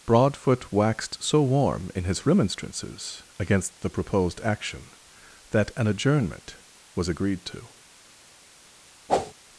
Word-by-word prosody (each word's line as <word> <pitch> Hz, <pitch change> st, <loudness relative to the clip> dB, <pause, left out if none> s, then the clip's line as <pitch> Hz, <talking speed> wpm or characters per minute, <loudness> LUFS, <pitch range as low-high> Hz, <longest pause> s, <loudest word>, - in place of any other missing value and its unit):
Broadfoot 125 Hz, 0 st, +4 dB
waxed 105 Hz, +2 st, +1 dB
so 150 Hz, 0 st, +4 dB
warm 130 Hz, -9 st, +1 dB
in 95 Hz, -2 st, -4 dB
his 95 Hz, -2 st, -2 dB
remonstrances -, -, 0 dB, 0.2 s
against 95 Hz, -3 st, 0 dB
the -, -, -2 dB
proposed 90 Hz, -3 st, -1 dB
action 105 Hz, -2 st, -4 dB, 0.6 s
that 105 Hz, -2 st, +2 dB
an 120 Hz, -, +1 dB
adjournment 115 Hz, +7 st, 0 dB, 0.4 s
was -, -, -1 dB
agreed 95 Hz, -2 st, -2 dB
to. -, -, -11 dB
105 Hz, 105 wpm, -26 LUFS, 95-130 Hz, 0.6 s, Broadfoot